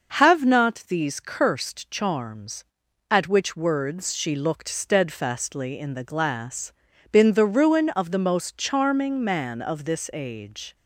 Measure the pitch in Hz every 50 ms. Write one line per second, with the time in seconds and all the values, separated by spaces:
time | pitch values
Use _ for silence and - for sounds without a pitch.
0 | _ _ - - 277 311 359 320 269 254 254 247 233 233 226 - - _ 180 170
1 | 151 143 - - _ - - - 294 226 151 - - - - - - _ - -
2 | 214 196 165 135 120 113 107 107 101 104 - - _ _ _ _ _ _ _ _
3 | _ _ 220 196 175 170 202 196 185 - - 165 160 170 156 143 135 139 160 185
4 | 180 - - - - 160 147 139 143 160 156 _ - - - - - _ 208 190
5 | 185 156 - - 147 123 120 120 - - - 143 131 127 143 113 147 143 135 127
6 | 123 - 151 156 160 151 127 117 117 127 - - - - _ _ _ _ _ _
7 | _ _ - 208 220 220 196 220 214 202 196 262 302 311 320 320 311 320 - 190
8 | 185 165 185 190 185 180 180 175 - - _ - - - 277 269 269 277 277 269
9 | 277 277 277 262 240 208 185 160 135 123 117 117 - - 160 147 143 156 160 156
10 | - - - 156 139 123 113 110 104 101 107 - - - _ _ _